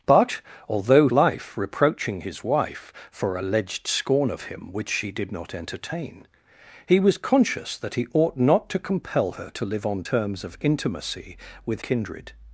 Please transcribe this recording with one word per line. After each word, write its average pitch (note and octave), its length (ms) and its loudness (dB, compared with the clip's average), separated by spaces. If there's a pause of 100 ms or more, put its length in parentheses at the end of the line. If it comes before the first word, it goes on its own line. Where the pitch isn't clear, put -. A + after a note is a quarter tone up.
But, F#3+ 360 6 (260)
although A#2+ 420 6
life C3+ 460 0
reproaching G#2+ 640 -2
his E2+ 240 -10
wife B2+ 480 -2 (180)
for F#2+ 260 -4
alleged F#2+ 520 -2
scorn C3+ 420 0
of D#2 140 -8
him F2 280 -12
which G#2 180 -8
she - 200 -4
did G2 220 -6
not E2+ 220 -8
entertain, G#2+ 720 -10 (600)
he F#3 140 6
was F#3+ 160 4
conscious - 640 2
that - 160 -8
he A#2+ 180 -2
ought D#3 240 2
not C#3 320 4
to - 100 -4
compel C3+ 540 -2
her F#2 180 -12
to - 140 -6
live G#2 220 -4
on G2+ 180 -2
terms G2+ 420 -2
of F2 160 -12
intimacy F#2+ 760 -4 (260)
with A2+ 180 -4
kindred. G#2 520 -6 (200)